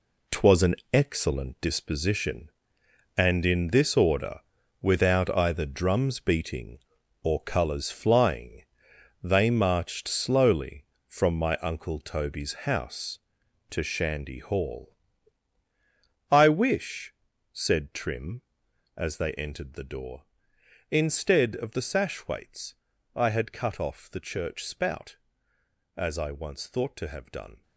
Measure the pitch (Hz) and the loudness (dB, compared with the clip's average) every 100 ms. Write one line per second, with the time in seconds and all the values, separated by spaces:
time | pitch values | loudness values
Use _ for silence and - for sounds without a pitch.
0 | _ _ _ - 104 90 90 - _ 131 | _ _ _ 4 8 8 6 0 _ 2
1 | 143 - - 67 65 - 82 - - 73 | 2 -2 -2 -2 -6 -4 -4 -4 -4 -2
2 | 87 104 90 60 - _ _ _ _ _ | 0 -2 -4 -8 -14 _ _ _ _ _
3 | _ - 92 90 87 87 85 127 151 - | _ 0 2 4 2 2 4 2 4 4
4 | 90 71 50 - _ _ _ _ 95 92 | 4 2 -4 -10 _ _ _ _ 0 4
5 | 92 92 90 - 87 82 73 69 92 101 | 4 4 2 2 2 0 -4 0 0 2
6 | 135 127 - 82 - 64 57 58 _ _ | 0 -2 0 0 0 -10 -10 -18 _ _
7 | _ _ 80 76 - 92 80 73 - - | _ _ -2 -2 0 0 0 -2 -6 -4
8 | 107 117 117 62 60 - _ _ _ - | 2 4 4 0 -12 -20 _ _ _ -20
9 | _ _ 90 95 113 117 95 87 82 - | _ _ 2 4 4 4 2 2 -2 -8
10 | - - - 131 127 82 65 - _ _ | -4 -4 0 4 4 4 -2 -12 _ _
11 | _ - 92 82 80 80 85 80 - 78 | _ 0 0 2 -2 -2 -4 -4 -6 -6
12 | - 80 73 73 71 - - 110 62 - | -6 -4 -4 -4 -8 -6 -4 -4 -4 -10
13 | - - _ _ _ _ _ - 78 - | -10 -12 _ _ _ _ _ -6 -4 -2
14 | 80 76 65 64 - 101 73 60 65 _ | -2 -4 -8 -12 -4 -2 -2 -8 -14 _
15 | _ _ _ _ _ _ _ _ _ _ | _ _ _ _ _ _ _ _ _ _
16 | _ _ _ 147 156 160 254 - - - | _ _ _ 8 8 6 2 0 -4 -12
17 | - _ _ _ _ - - 80 71 - | -14 _ _ _ _ -6 2 2 0 -8
18 | - 62 76 120 _ _ _ _ _ - | -8 -6 -8 -10 _ _ _ _ _ -6
19 | 82 - 80 - 76 69 69 67 67 65 | -6 -2 -4 -4 -8 -8 -12 -12 -10 -10
20 | 64 64 _ _ _ _ _ _ _ 151 | -10 -14 _ _ _ _ _ _ _ 0
21 | 160 - - 180 120 - 113 127 - 196 | 0 0 4 4 4 -2 -6 -4 -2 -2
22 | 202 - - 65 - - - _ _ _ | -2 -6 -8 -8 -8 -16 -16 _ _ _
23 | _ - 117 110 110 - 117 - 76 - | _ -2 0 0 -4 -4 -6 -4 -6 -6
24 | - - - - 85 - - - 180 80 | -12 -12 -8 -6 -6 -6 -10 -4 -6 -6
25 | - - _ _ _ _ _ _ _ - | -14 -20 _ _ _ _ _ _ _ -6
26 | 87 80 73 71 78 69 - 123 127 - | -4 -4 -6 -6 -10 -10 -8 -6 -6 -6
27 | 76 71 62 65 50 50 _ | -10 -10 -12 -14 -14 -20 _